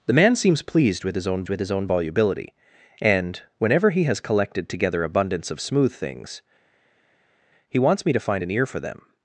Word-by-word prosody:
The - - +2
man 215 +9 +7
seems 185 -10 +3
pleased 130 - +2
with 95 0 -4
his 95 0 -4
own 95 0 -2
with 100 0 -4
his 100 0 -4
own 95 0 -2
volubility; 90 +2 0 0.5
and, 95 -4 +2 0.2
whenever 165 - +4
he 180 0 +2
has 130 - 0
collected 105 -2 -2
together 85 - -1
abundance 90 +1 -1
of - - -7
smooth 135 -2 +1
things, 65 -1 -10 1.3
he - - -1
wants 190 +10 +3
me 165 - +3
to 120 - +1
find 100 -4 -3
an 90 - -5
ear 125 +7 +1
for - - -8
them! - - -10
105 Hz, 195 wpm, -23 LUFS, 95-140 Hz, 1.3 s, man